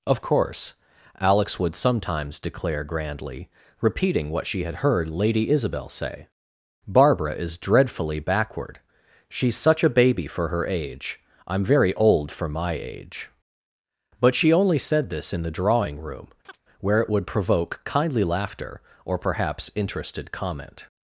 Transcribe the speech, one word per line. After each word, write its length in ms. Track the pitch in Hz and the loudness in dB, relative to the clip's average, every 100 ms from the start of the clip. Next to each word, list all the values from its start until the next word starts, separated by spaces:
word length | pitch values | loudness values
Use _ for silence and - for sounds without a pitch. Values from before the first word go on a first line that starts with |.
| - | 0
"Of 140 | 131 | 0
course," 520 | - 143 90 - - - _ _ _ _ | 2 2 2 -4 -8 -10 _ _ _ _
Alex 400 | 95 101 101 - | 4 4 2 0
would 160 | 87 | -2
sometimes 640 | - 127 120 - 78 73 76 | 0 0 0 -2 -4 -4 -6
declare 440 | - - 87 73 | -8 -6 -4 -4
grandly, 680 | 73 82 76 71 73 65 87 _ _ _ | -4 -6 -6 -8 -8 -10 -14 _ _ _
repeating 500 | 110 - 190 123 76 | -2 2 0 0 -2
what 180 | 80 - | -4 -4
she 160 | 95 | -4
had 120 | 85 | -4
heard 340 | 80 143 101 80 | -2 0 0 -2
Lady 400 | 80 107 110 110 | 0 0 0 2
Isabel 400 | 143 110 71 - | 0 0 -4 -8
say, 380 | - 69 76 - _ _ _ _ _ - | -6 -6 -10 -16 _ _ _ _ _ 2
"Barbara 480 | 101 147 98 76 | 4 6 4 -2
is 220 | 52 85 - | -4 -6 -6
dreadfully 600 | - 117 135 - 78 78 | 4 4 4 -2 -4 -4
backward. 600 | 76 98 110 - - - _ _ _ _ _ | -2 -2 -2 -6 -10 -14 _ _ _ _ _
She's 260 | - 127 | -2 0
such 280 | - 160 156 | 2 2 4
a 60 | 156 | 4
baby 380 | 123 127 98 71 | 6 4 2 -4
for 200 | - 82 | -4 -2
her 180 | 85 | -2
age. 540 | - 92 71 65 - - _ _ - | -2 -2 -4 -8 -10 -10 _ _ -6
I'm 160 | 95 | -2
very 300 | 98 143 95 | 2 4 4
old 380 | - 110 85 73 | 6 6 6 0
for 180 | - 78 | -6 -4
my 240 | 76 87 | -2 -2
age." 560 | 80 50 50 - - - _ _ _ _ _ _ _ _ _ | -4 -6 -12 -14 -14 -16 _ _ _ _ _ _ _ _ _
But 160 | 123 | 2
she 160 | 127 160 | 4 4
only 260 | 165 196 151 | 4 4 2
said 320 | - 151 110 | 2 0 0
this 240 | 80 - | -4 -4
in 100 | 90 | -2
the 80 | 82 | -4
drawing 480 | 80 95 120 101 73 | 0 2 2 0 -6
room, 300 | 78 65 - _ - - _ _ | -10 -12 -14 _ -20 -20 _ _
where 200 | 95 107 | 2 2
it 100 | - | 4
would 180 | 104 92 | 0 0
provoke 540 | 110 95 92 85 - | -2 2 2 0 -6
kindly 400 | - 139 160 123 | -2 0 2 2
laughter 580 | 90 87 101 - - - _ _ | 2 0 -4 -8 -12 -12 _ _
or 120 | - 90 | -4 -2
perhaps 540 | 95 87 85 - - | -2 0 -2 -2 -6
interested 560 | - 98 92 87 - 71 | -4 -4 -4 -6 -8 -10
comment. 560 | - 92 76 - - - _ | -6 -6 -6 -10 -18 -20 _